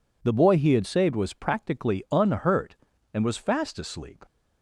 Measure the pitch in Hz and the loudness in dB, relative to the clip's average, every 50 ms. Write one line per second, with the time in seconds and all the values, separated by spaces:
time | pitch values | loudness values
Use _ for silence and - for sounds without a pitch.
0 | _ _ _ _ - 123 110 113 160 196 196 160 135 156 135 113 95 - - 175 | _ _ _ _ -2 -2 2 4 4 4 4 4 4 4 2 2 2 0 0 0
1 | 190 175 127 107 98 95 - _ - - 147 226 _ - 147 - - 117 101 92 | 0 2 0 -2 -4 -4 -6 _ -4 -4 -4 -4 _ -8 -8 -4 -2 -2 -2 -2
2 | - _ 143 165 214 208 131 - - 170 196 - - - - _ _ _ _ _ | -4 _ 0 2 2 2 0 0 0 0 0 0 -2 -6 -18 _ _ _ _ _
3 | _ _ - 107 110 117 117 - - - 240 302 320 - - - 82 - - 87 | _ _ -4 -2 -2 -2 -2 -4 -4 -2 -2 -2 -2 -6 -8 -12 -12 -10 -12 -12
4 | 69 - - _ - _ _ _ _ _ _ _ | -14 -14 -18 _ -20 _ _ _ _ _ _ _